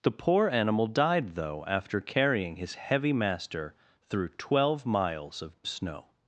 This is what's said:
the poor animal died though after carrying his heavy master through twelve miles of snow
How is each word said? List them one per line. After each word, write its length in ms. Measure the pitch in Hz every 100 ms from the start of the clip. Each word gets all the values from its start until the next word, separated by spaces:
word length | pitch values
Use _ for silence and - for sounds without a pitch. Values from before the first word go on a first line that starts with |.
the 80 | 135
poor 380 | - - 190 214
animal 380 | 120 107 107 113
died 480 | 113 151 175 107
though 280 | 82 76 76 78
after 340 | 95 - 104
carrying 540 | - 135 139 117 87
his 220 | 82 87 -
heavy 360 | - 139 147
master 640 | 135 101 90 - 82 76 _ _ _
through 260 | _ 104 87
twelve 560 | - - 139 143 151 123
miles 560 | 104 92 80 73 -
of 200 | 80 -
snow 440 | - - 90 73 - _